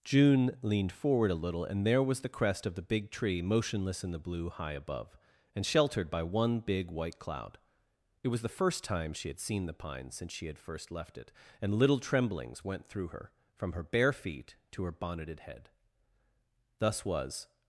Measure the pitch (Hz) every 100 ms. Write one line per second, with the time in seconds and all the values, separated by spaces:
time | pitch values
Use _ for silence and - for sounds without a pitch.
0 | - 135 143 135 127 - 107 104 95 -
1 | 147 127 107 85 87 85 85 101 104 127
2 | 135 131 127 - 107 95 101 90 85 110
3 | 101 - 107 90 90 110 - 104 95 92
4 | 90 85 87 85 85 - 78 71 69 67
5 | - - _ _ _ - 101 156 147 -
6 | 82 85 82 101 117 117 110 95 87 80
7 | 82 - - 69 50 - _ _ _ _
8 | _ _ 131 117 113 - 185 - - 90
9 | 80 78 - 69 - 104 87 78 80 65
10 | 65 - 85 - 80 71 - 80 - 82
11 | 85 - - - - - 104 104 139 139
12 | - 135 120 87 60 - 98 95 - 104
13 | 85 - - _ _ _ 98 85 80 117
14 | 131 139 98 69 - - _ - 90 80
15 | 87 85 80 80 - - - _ _ _
16 | _ _ _ _ _ _ _ _ 110 107
17 | 101 80 67 - - _